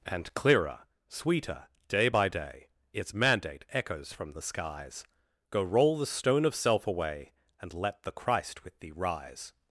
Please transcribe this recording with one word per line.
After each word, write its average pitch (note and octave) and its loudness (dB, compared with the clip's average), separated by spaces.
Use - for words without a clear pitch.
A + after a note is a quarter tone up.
And - -6
clearer, F2 4
sweeter, - -4
day G#2+ 4
by G#2 4
day, D2+ -6
Its G2+ -6
mandate G2+ 0
echoes E2+ -6
from D#2 -8
the D2+ -10
skies, D2+ -8
"Go G#2 0
roll C3 6
the D3 -2
stone C#3+ 2
of C#3+ 2
self A2+ 2
away, D#2 -4
And F#2 -10
let F#2 -4
the F#2 -6
Christ - -2
with - -18
thee E2 -12
rise." D2+ -4